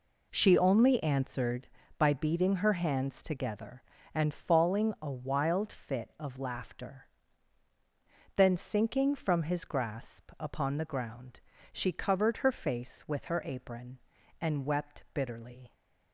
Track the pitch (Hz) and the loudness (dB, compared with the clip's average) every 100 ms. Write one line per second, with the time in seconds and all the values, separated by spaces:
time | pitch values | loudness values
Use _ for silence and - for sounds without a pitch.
0 | _ _ _ - 196 175 185 202 254 262 | _ _ _ 2 6 6 6 6 6 4
1 | 156 139 131 - 120 123 - - _ - | 2 0 0 -2 -2 -2 -8 -20 _ 2
2 | 147 139 156 160 185 185 214 180 170 135 | 2 2 0 2 2 2 2 2 0 0
3 | 135 - - 147 123 104 110 127 _ - | -2 -6 -8 -4 -4 -4 -12 -16 _ -20
4 | - 160 151 - - 165 170 196 220 - | -8 -2 -2 -2 2 4 4 2 0 -2
5 | 151 127 127 139 156 180 208 - - 127 | -6 -6 -2 0 2 0 -2 -10 -4 -4
6 | 107 - 147 127 131 123 - - 123 131 | -4 -8 -10 -6 -6 -6 -10 -12 -12 -12
7 | - _ _ _ _ _ _ _ _ _ | -20 _ _ _ _ _ _ _ _ _
8 | _ _ - - 190 180 - 208 226 262 | _ _ -6 4 4 4 0 0 0 2
9 | 277 285 - 170 156 175 - 135 113 110 | 0 0 0 0 0 -4 -2 -4 -4 -8
10 | - - - - 151 - 139 147 156 135 | -12 -18 -20 -10 -8 -4 -2 -2 -4 -4
11 | 117 117 127 - - - - - 190 - | -6 -10 -16 -18 -20 -20 -14 -2 -2 -2
12 | - 190 214 226 269 - - 123 123 - | -2 2 2 2 0 0 -4 -4 -6 -14
13 | - 143 - 170 170 127 - 120 123 131 | -6 -6 -2 -4 -2 -8 -8 -10 -12 -16
14 | _ _ _ - 165 147 135 147 - - | _ _ _ -6 -2 0 0 -2 -2 -16
15 | - 151 123 117 117 123 127 _ _ _ | -8 -4 -4 -6 -12 -16 -20 _ _ _
16 | _ | _